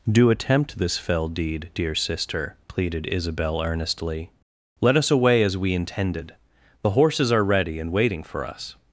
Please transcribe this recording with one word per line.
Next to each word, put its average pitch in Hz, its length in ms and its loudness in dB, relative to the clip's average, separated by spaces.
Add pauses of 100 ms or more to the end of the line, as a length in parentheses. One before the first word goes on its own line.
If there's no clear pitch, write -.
"Do 117 200 8
attempt 135 480 0
this 90 200 -2
fell 80 320 -2
deed, 80 440 -6
dear 80 220 -4
sister," 78 640 -6 (120)
pleaded 82 400 -4
Isabel 80 540 -4
earnestly. 80 680 -4 (500)
"Let 127 160 4
us 147 140 2
away 123 320 4
as 98 160 0
we 92 160 0
intended. 87 600 -4 (480)
The 104 100 2
horses 143 400 2
are 110 120 4
ready 90 360 0
and 82 120 -4
waiting 98 320 0
for 71 240 -6
us. - 300 -14 (160)